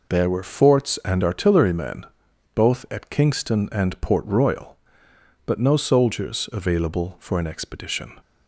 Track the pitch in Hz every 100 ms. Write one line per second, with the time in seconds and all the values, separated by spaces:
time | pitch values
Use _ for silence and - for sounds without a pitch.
0 | _ 90 90 90 95 - 139 139 - -
1 | 95 92 90 - 208 196 104 85 65 50
2 | - _ _ _ _ - 113 123 - 104
3 | - - 151 - - 110 101 107 92 -
4 | - 95 - 101 135 71 - _ _ _
5 | _ _ _ _ - 110 127 147 - 127
6 | 123 - 78 - - 104 90 85 82 90
7 | 87 - - 90 82 82 - - - -
8 | - - _ _